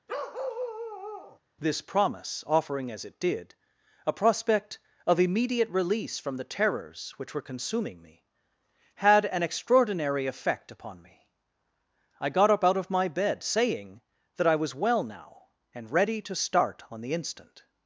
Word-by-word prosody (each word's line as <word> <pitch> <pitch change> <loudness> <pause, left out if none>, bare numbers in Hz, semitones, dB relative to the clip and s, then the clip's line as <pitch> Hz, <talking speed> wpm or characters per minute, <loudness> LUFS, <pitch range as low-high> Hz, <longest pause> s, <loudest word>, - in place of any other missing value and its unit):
This 155 0 -1
promise, 200 0 -1
offering 145 -5 +1
as 110 - -8
it - - -16
did, 375 +5 -2 0.5
a - - +1
prospect 220 -1 +2 0.3
of 175 0 +4
immediate 230 +5 +2
release 190 +4 -1
from 135 -3 -5
the 130 - -6
terrors - - -2
which - - -10
were - - -3
consuming 125 - -5
me, 85 0 -27 0.7
had 210 +1 +7
an 180 -3 -1
extraordinary 170 - +2
effect 130 - -3
upon 90 -2 -14
me. 85 - -29 0.9
I 140 - 0
got 200 +8 +5
up 205 -2 +4
out 180 +1 +5
of 190 0 -4
my 185 0 +2
bed 185 +6 -1
saying 120 - 0 0.4
that 175 - +2
I 160 - +7
was 155 -3 -2
well 225 - +2
now 105 -3 -14 0.3
and 120 +1 -13
ready 210 +6 +3
to 190 0 -8
start - - +1
on 115 -1 -11
the 125 +6 -5
instant. 165 -3 -7
180 Hz, 150 wpm, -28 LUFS, 140-210 Hz, 0.9 s, had